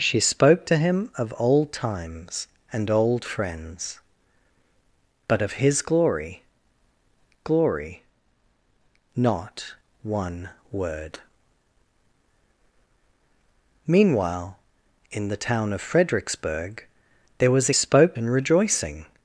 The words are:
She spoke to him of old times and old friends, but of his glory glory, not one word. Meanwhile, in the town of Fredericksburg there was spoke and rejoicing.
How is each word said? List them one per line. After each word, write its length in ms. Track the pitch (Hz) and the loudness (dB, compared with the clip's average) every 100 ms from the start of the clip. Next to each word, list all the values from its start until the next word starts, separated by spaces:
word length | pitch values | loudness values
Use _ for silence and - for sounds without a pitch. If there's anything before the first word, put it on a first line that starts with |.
She 180 | - 113 | 0 0
spoke 460 | - - 139 175 | -2 4 6 6
to 140 | - 160 | 4 0
him 320 | 170 185 226 | 2 0 -4
of 160 | - 113 - | -6 -6 0
old 340 | 120 143 151 | 2 4 2
times 760 | - 117 98 82 82 87 - - _ _ | -4 -4 -4 -8 -12 -12 -12 -14 _ _
and 160 | 117 104 | -6 0
old 340 | 107 113 123 | 2 2 0
friends, 760 | - - 95 82 80 85 - - _ _ _ _ _ _ _ _ _ _ _ _ - | -4 -6 -6 -6 -12 -12 -12 -14 _ _ _ _ _ _ _ _ _ _ _ _ -2
but 160 | 110 | 0
of 180 | 101 - | 0 0
his 220 | 139 143 | 0 0
glory 600 | - 165 165 82 80 95 _ _ _ _ _ _ _ _ _ _ | 0 0 2 -2 -6 -16 _ _ _ _ _ _ _ _ _ _
glory, 600 | - 160 156 78 76 90 _ _ _ _ _ _ _ _ _ _ _ - | -2 0 2 -2 -8 -14 _ _ _ _ _ _ _ _ _ _ _ 0
not 560 | 123 92 98 - - - _ _ | 0 0 -6 -16 -18 -20 _ _
one 480 | 110 107 90 87 92 - _ | -6 -4 -4 -8 -14 -18 _
word. 500 | 101 87 78 78 - - _ _ _ _ _ _ _ _ _ _ _ _ _ _ _ _ _ _ _ _ _ _ _ _ _ - | -6 -6 -6 -12 -16 -20 _ _ _ _ _ _ _ _ _ _ _ _ _ _ _ _ _ _ _ _ _ _ _ _ _ 2
Meanwhile, 720 | 175 208 117 87 87 90 92 _ _ _ _ _ | 4 6 4 0 -4 -8 -14 _ _ _ _ _
in 180 | 107 101 | -8 -6
the 100 | 104 | -6
town 340 | - 117 107 | -2 -2 0
of 80 | 101 | -4
Fredericksburg 1040 | - - 180 110 - - 80 80 87 110 - _ _ _ _ _ | 0 2 2 -2 -4 -8 -6 -6 -8 -12 -20 _ _ _ _ _
there 120 | 123 | 2
was 200 | 131 127 | 4 2
spoke 460 | - - 139 175 127 | 0 4 6 6 4
and 120 | 113 | -2
rejoicing. 760 | 127 135 165 214 - 80 76 78 _ | 0 2 2 2 -2 -4 -10 -18 _